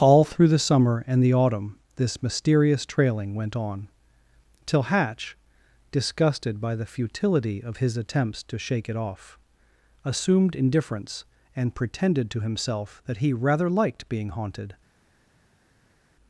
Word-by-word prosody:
All 140 +3 +10
through 170 +3 +5
the 160 0 +5
summer 125 -5 +4
and 130 -1 +3
the 125 0 +5
autumn 110 -6 +1 0.2
this 125 -2 -2
mysterious 150 +2 +3
trailing 110 -8 0
went 110 0 -5
on, 105 -3 -6 0.8
till - - +1
Hatch, - - -1 0.5
disgusted 140 -6 0
by 115 +1 -3
the 115 -1 -6
futility 120 - -2
of 115 -2 -10
his 125 -2 -1
attempts 115 -1 -3
to - - -8
shake 115 0 -4
it 115 - -4
off, 110 -4 -9 0.7
assumed 185 +7 +2
indifference 130 -6 -1 0.3
and 125 -3 -3
pretended 130 - -1
to 115 - -4
himself 105 -1 -5
that 125 -3 -6
he 145 +2 +1
rather 145 +8 +1
liked 210 +4 -1
being 110 -4 -5
haunted. 100 -2 -9
120 Hz, 135 wpm, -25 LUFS, 110-145 Hz, 0.8 s, All